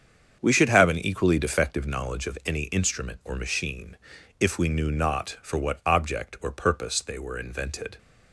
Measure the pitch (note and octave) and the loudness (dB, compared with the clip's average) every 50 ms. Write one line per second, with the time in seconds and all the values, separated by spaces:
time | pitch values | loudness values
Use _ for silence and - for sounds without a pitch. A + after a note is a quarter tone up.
0 | _ _ _ _ _ _ _ _ - A#2 A#2+ - D#3 C3+ A#2 G2+ F#2 F2 D#2+ E2+ | _ _ _ _ _ _ _ _ 2 4 6 6 4 8 8 8 8 8 4 0
1 | F2 G2+ F#2+ - G2 F2+ E2+ D#2 D2 D2 - D#2+ D2+ - - C#2+ C2+ C#2 C#2 B1+ | -2 -4 -2 2 4 4 4 4 2 0 2 2 0 0 0 -6 -4 -4 -4 -4
2 | C2 B1 B1 A#1+ - - C2+ - - - D#2+ D2+ C#2+ - - F#2+ F2+ - - - | -4 -4 -6 -6 -6 -8 -8 -8 -6 -4 -4 -4 -4 0 0 0 0 0 -2 -4
3 | C2 B1 - - _ - C2 B1+ B1+ - - - - D2 C2 B1 - A#1 - _ | -8 -8 -10 -12 _ -8 -6 -6 -4 -4 -4 -4 -4 -6 -8 -10 -14 -16 -18 _
4 | _ - - - - - _ _ - G2 - - F2+ D#2+ D#2 D#2 D#2 D2+ D2+ D2+ | _ -20 -20 -20 -20 -20 _ _ 0 0 2 2 0 2 2 2 0 0 0 0
5 | D#2+ D#2 C#2+ C2 - - - - - - - D2+ C#2+ D2 C#2 - _ D#2+ E2+ F2 | 0 0 0 -2 -6 -8 -12 -14 -8 -6 -4 -2 -2 -2 -4 -2 _ 2 2 2
6 | D2+ - C2+ A1+ - _ - - - C2+ C2 - - - C#2+ - B1+ A#1+ - - | 2 -2 -6 -6 -6 _ -12 -8 -8 -8 -8 0 0 0 2 2 -4 -6 -6 -6
7 | - - C#2 C2+ C2+ B1+ B1+ B1 B1 B1 B1 B1+ C2+ C#2 C#2 - - - - - | -6 -6 -10 -10 -10 -8 -8 -8 -10 -8 -8 -6 -6 -6 -8 -10 -12 -12 -12 -16
8 | _ _ _ _ _ _ | _ _ _ _ _ _